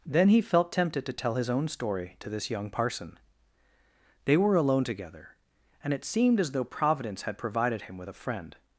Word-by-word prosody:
Then 170 +5 +5
he 225 +2 +8
felt 175 -5 +3
tempted 165 -6 0
to 130 - -5
tell 120 -2 -2
his 125 -1 -1
own 135 +5 +1
story 100 - -5
to - - -10
this 105 0 -4
young 105 -3 -5
parson. 115 -6 -4 1.1
They 145 +2 +6
were 200 +2 +4
alone 135 -5 +4
together, 100 -9 -9 0.5
and 145 - -1
it 140 - -6
seemed 235 0 +4
as 170 -8 +1
though 130 -2 -1
Providence 130 - -1
had 105 -1 -5
provided 115 -1 -1
him 95 -1 -13
with 90 +1 -11
a 100 - -10
friend. - - -7
125 Hz, 200 wpm, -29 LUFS, 105-160 Hz, 1.1 s, he